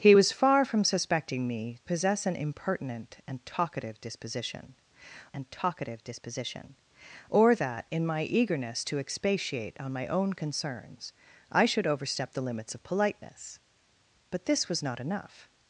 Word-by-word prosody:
He 205 -1 +12
was 200 -1 +9
far 275 +1 +6
from 220 -5 +1
suspecting 165 -8 +1
me 120 0 -5
possess 190 +4 0
an 185 -2 0
impertinent 140 - -5
and 130 -3 -10
talkative 110 -11 -4
disposition 115 0 -8 0.6
and 135 -2 -10
talkative 115 -11 -4
disposition, 120 0 -9 0.6
or 230 +3 +8
that, 125 - -4
in 165 -1 -1
my 160 -1 -1
eagerness 155 - 0
to 145 - -2
expatiate 145 - -2
on 135 -1 -7
my 130 -1 -4
own 190 +5 0
concerns, 145 - -6 0.4
I 210 - +7
should 225 -5 +2
overstep 140 -2 -1
the 135 - -4
limits 115 -2 -6
of 120 - -15
politeness. 205 +3 -3 0.7
But 180 -1 -6
this 295 -7 +2
was 170 -4 -1
not 130 -3 -4
enough. 195 +11 -7
150 Hz, 145 wpm, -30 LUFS, 125-190 Hz, 0.7 s, He